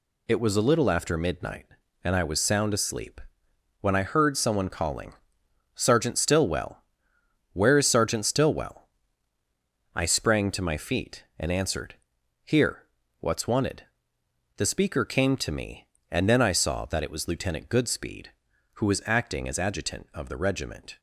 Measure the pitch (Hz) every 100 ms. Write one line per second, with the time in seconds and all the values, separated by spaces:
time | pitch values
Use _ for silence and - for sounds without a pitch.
0 | _ _ - 107 113 104 113 165 117 85
1 | - 82 85 82 - - _ - _ _
2 | 90 92 78 80 - 104 107 101 - 60
3 | 55 - - _ _ _ _ _ 101 95
4 | 98 156 147 135 123 104 92 - 80 60
5 | - - _ _ _ _ _ - - 117
6 | 120 - - 151 113 73 50 - _ _
7 | _ _ _ _ _ 87 107 143 135 120
8 | 110 113 101 - 151 80 53 - _ _
9 | _ _ _ _ _ _ _ _ _ -
10 | 85 - 113 107 101 - 90 78 - 123
11 | - - _ - 80 90 95 - - -
12 | _ _ _ _ - 156 110 - _ _
13 | _ _ - 82 - 123 110 - - _
14 | _ _ _ _ _ - 104 - 196 139
15 | 107 - 135 131 - 71 55 62 _ _
16 | _ 85 95 123 110 85 - 60 55 82
17 | 76 78 - 85 95 78 - 120 120 -
18 | 57 - - _ _ _ _ - 104 101
19 | - 113 - 69 64 69 95 82 - -
20 | - 82 65 65 95 85 64 50 - -